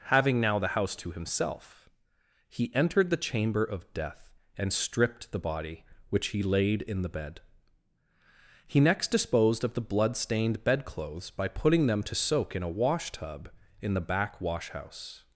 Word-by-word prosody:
Having 135 -2 +5
now 105 -2 +3
the 95 -2 0
house 100 -4 -1
to 85 - -8
himself, 85 -1 -5 0.6
he 120 0 -3
entered 175 +6 +4
the 170 - +3
chamber 110 -8 0
of 100 -5 -7
death, - - -8 0.2
and 100 -1 -1
stripped 120 0 +1
the 100 - -3
body, 80 -1 -6 0.2
which - - +1
he 100 -1 -2
laid 100 +2 +2
in 100 -4 -4
the 90 - -3
bed. 75 0 -9 1.3
He 140 - +5
next 170 +6 +5
disposed 115 - +3
of 120 -2 -1
the 120 - -2
blood 110 +2 +1
stained 110 0 -1
bedclothes 120 - -2
by 95 - -3
putting 155 - +4
them 105 -3 +1
to 105 - -7
soak - - +1
in 95 - -3
a 85 - -3
wash 130 - 0
tub 75 -2 -11 0.3
in 105 -1 -2
the 95 - 0
back 100 +5 -2
wash 85 -1 -4
house. - - -12
105 Hz, 170 wpm, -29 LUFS, 95-120 Hz, 1.3 s, Having